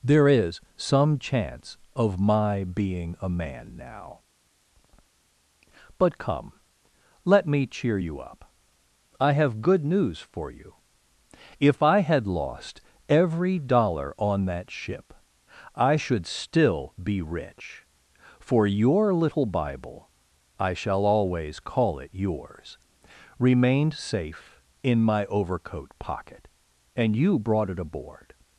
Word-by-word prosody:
There 145 +2 +6
is 110 -12 +3
some 145 +1 +3
chance - - -5 0.2
of 105 -5 0
my 105 -1 +2
being 90 -2 -5
a 95 - -4
man 85 -6 -7
now. - - -16 1.8
But - - +3
come, - - -7 0.7
let 190 -1 +5
me 145 -3 +1
cheer 110 -3 -3
you 80 -6 -6
up. - - -17 0.7
I 140 +2 +4
have 140 -7 +1
good 185 +5 +3
news 160 - -1
for - - -10
you. - - -21 0.8
If 145 0 +4
I 155 +7 +7
had 155 - +2
lost 90 -3 -6 0.3
every 175 +3 +3
dollar 110 - +1
on 100 -2 0
that 90 0 -6
ship - - -10 0.6
I 150 - +4
should 120 - -2
still - - 0
be 95 0 -3
rich, 85 +1 -11 0.5
for 110 -4 +2
your 135 - +3
little 155 -4 +1
Bible 70 - -7 0.5
(I 95 -1 -1
shall 100 +1 -2
always 90 -7 0
call - - -1
it - - -16
yours) 95 -4 -8 0.6
remained 125 +5 +4
safe 85 - -8 0.2
in 120 -4 +3
my 105 -2 +2
overcoat 95 -4 -5
pocket, - - -11 0.5
and 110 -1 +1
you 175 +6 +4
brought 110 -2 0
it 95 -1 -7
aboard. 75 -4 -12
110 Hz, 120 wpm, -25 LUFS, 95-145 Hz, 1.8 s, I